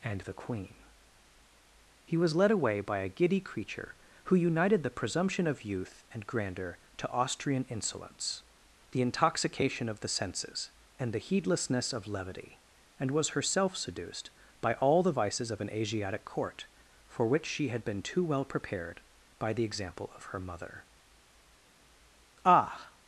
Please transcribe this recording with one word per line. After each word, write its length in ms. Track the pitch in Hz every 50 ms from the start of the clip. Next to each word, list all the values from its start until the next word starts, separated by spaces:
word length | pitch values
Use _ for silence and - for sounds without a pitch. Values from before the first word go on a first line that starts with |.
| -
and 180 | 120 104 95
the 140 | - -
Queen: 440 | 95 - - - 123 107 92 - - - - - - - - - _ - - - - - - _ _ _ _ _ _ - - - - - -
"He 120 | - 170
was 180 | 165 175 165 151
led 160 | 170 196 208
away 300 | 226 190 143 113 104 104
by 180 | 101 - 107 98
a 100 | 95 98
giddy 320 | - - - 160 196 190
creature 560 | - - - 113 98 - - - - - - - - - - - -
who 100 | - 185
united 480 | 185 165 175 160 160 175 208 220 190
the 160 | 139 123 - -
presumption 480 | - 110 - 160 185 190 - - 180
of 180 | 156 139 - -
youth 400 | 104 98 92 92 - - - - -
and 160 | - 117 104
grandeur 520 | - - 117 104 95 90 98 92 87 85 - - - - -
to 100 | - -
Austrian 560 | - 123 123 123 - - - 147 139 131 127
insolence, 800 | - 120 107 - - - 90 87 90 - - - - - - - - - - - - - - - -
the 100 | - 131
intoxication 880 | 123 123 - - 160 165 - - - 151 - - 135 131 - - 123 113
of 120 | 107 -
the 80 | - 113
senses, 600 | - - 110 90 82 - - - - - - - - - - - - -
and 140 | 131 117
the 100 | 107 110
heedlessness 680 | - - 190 196 160 185 175 - - - 131 123 120 -
of 140 | 135 113 95
levity, 540 | 104 101 95 95 92 90 - - - - - - - - - - - - -
and 120 | 143 131
was 200 | 139 156 147 -
herself 460 | - 147 131 - - 190 196 185 185
seduced 540 | - - - 90 90 87 87 - - - - - - - - - -
by 140 | - 113 117
all 280 | - 135 139 151 180
the 100 | 180 185
vices 380 | 143 131 104 101 - - 123 113
of 100 | 110 -
an 100 | 104 101
Asiatic 540 | 104 110 110 104 113 107 101 98 101 101 -
court, 420 | - - 160 123 95 - - - - - - - - - - -
for 200 | - - - 120
which 200 | 113 131 - -
she 220 | - - - 147 120
had 160 | 117 120 -
been 180 | 117 101 98
too 200 | 95 - - 180
well 220 | 180 160 143 135 139
prepared 560 | - - - - - 104 90 85 85 - - - - - - - - - _
by 140 | 110 110
the 120 | 110 113 117
example 460 | 107 104 104 98 87 - - - - -
of 100 | - -
her 160 | - - 98
mother." 440 | 92 92 87 85 - - - - - - - - _ - - - _ _ _ - _ - - - _ - - - - - - - - _ - - - _ _ - -
Ah! 460 | 185 180 151 107 - - - - - - - _